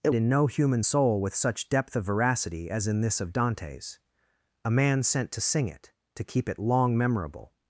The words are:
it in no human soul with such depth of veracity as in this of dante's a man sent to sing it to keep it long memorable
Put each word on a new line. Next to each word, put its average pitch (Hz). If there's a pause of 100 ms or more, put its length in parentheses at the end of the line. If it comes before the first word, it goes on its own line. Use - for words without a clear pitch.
it 147
in 113
no 139
human 131
soul 120
with 98
such -
depth 135
of 113
veracity 101
as 107
in 107
this 110
of 87
dante's 104 (680)
a 113
man 135
sent -
to -
sing 135
it - (240)
to -
keep -
it -
long 120
memorable 104 (160)